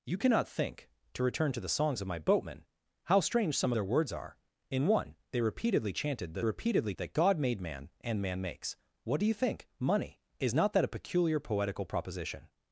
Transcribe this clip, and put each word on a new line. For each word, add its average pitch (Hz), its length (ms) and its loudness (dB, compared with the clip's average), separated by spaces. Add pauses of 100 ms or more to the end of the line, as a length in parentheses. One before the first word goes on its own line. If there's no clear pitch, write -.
You 156 140 -4
cannot 226 300 4
think - 420 -4 (240)
(to - 80 -4
return 127 300 2
to - 80 -4
the 92 100 -6
songs 147 320 0
of 95 60 -4
my 87 100 -2
boatmen) 85 480 0 (380)
how 196 160 4
strange 185 360 0
some - 180 0
their 110 120 0
words 120 260 0
are: - 280 -10 (320)
in 135 160 0
one, 180 300 0 (160)
they 120 100 0
repeatedly 113 500 0
chanted 104 400 -4
the 95 120 -2
'repeatedly' 117 520 0
that 87 160 -6
'God 180 240 4
made 123 240 0
man, 76 300 -6 (100)
and 113 180 -2
man 92 220 -2
makes' - 340 -6 (280)
what 139 180 -2
do 208 60 2
you 220 80 2
think? - 340 -4 (100)
'money!' 127 440 -2 (160)
Is 120 160 0
not 190 180 2
that 165 120 4
a - 100 -6
peculiar 160 440 0
poetical 101 460 -2
proposition? 87 640 -4 (220)